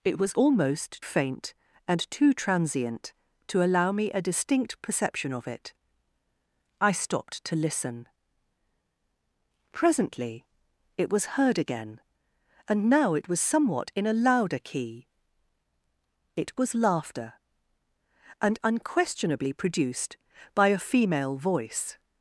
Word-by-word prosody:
It 380 -3 0
was 195 0 0
almost 190 - +2
faint 130 -2 -3 0.3
and 175 -2 0
too 290 0 +5
transient 145 - -2 0.3
to 185 -2 +2
allow 180 0 +3
me 210 +1 -1
a 195 - -2
distinct 245 +9 0
perception 150 - -2
of 120 -2 -8
it. - - -10 1.1
I 205 - +6
stopped 180 - -4
to 165 - -3
listen; 125 -7 -3 1.6
presently 125 - 0 0.5
it - - -1
was 210 +4 0
heard 255 -8 +4
again, 115 -7 -6 0.7
and 210 +1 +2
now 285 - +5
it 150 +3 -3
was 175 -1 +1
somewhat 305 - +2
in 200 +2 0
a 220 0 +1
louder 230 - +3
key. 120 -2 -8 1.3
It - - -5
was 245 -2 0
laughter; 155 - -1 1.0
and 210 +2 +2
unquestionably 225 - 0
produced 135 -8 -2 0.4
by 200 -1 +7
a 200 -2 +1
female 155 - +1
voice. 155 - -3
185 Hz, 115 wpm, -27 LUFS, 135-230 Hz, 1.6 s, by